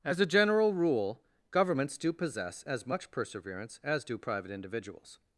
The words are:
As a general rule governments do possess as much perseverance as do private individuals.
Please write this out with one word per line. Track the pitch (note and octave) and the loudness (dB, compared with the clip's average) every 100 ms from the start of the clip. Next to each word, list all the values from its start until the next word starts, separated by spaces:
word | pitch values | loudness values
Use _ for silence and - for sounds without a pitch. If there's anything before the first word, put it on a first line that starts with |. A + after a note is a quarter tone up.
As | D3+ E3+ | -2 0
a | |
general | F#3+ G3 G#3 G#3+ G#3+ | 4 6 6 4 4
rule | F#3 E3+ B2 G2 A2+ _ _ _ | 4 4 4 0 -4 _ _ _
governments | F3+ F#3+ C3+ C#3+ | 2 4 2 0
do | - E3 | -2 -2
possess | E3 E3+ A2 F2 - | 0 -4 -4 -6 -8
as | C#3+ B2+ A#2 | -6 -6 -4
much | F#3 - | -6 -4
perseverance | - A2 G#2 G2 F#2 A2+ - | -6 -6 -6 -8 -8 -10 -10
as | C#3+ D3+ | -4 -4
do | - A2+ | -4 -6
private | - G2+ F#2 | -4 -4 -4
individuals. | G2 F#2+ A2+ G#2 F2 - - _ | -10 -6 -8 -8 -16 -20 -20 _